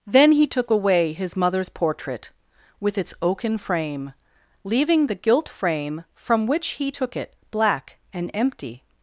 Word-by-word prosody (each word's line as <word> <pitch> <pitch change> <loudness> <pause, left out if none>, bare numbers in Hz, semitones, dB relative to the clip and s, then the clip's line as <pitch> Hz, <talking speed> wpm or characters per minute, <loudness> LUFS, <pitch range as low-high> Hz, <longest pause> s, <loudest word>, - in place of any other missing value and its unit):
Then 275 +8 +8
he 300 0 +6
took 250 -3 -2
away 190 -7 +3
his 185 +2 -6
mother's 185 0 +1
portrait, 160 -3 -4 0.5
with 205 0 -2
its 190 - -3
oaken 215 +6 -1
frame, 150 -8 -4 0.5
leaving 295 +10 +3
the 210 -9 -5
gilt 245 +8 +3
frame 155 -2 -3
from 225 -2 +1
which 320 +6 0
he 275 0 -1
took 255 -3 -5
it - - -7 0.2
black 215 -10 0
and 175 -1 -5
empty. 145 - -3
200 Hz, 155 wpm, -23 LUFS, 170-250 Hz, 0.5 s, Then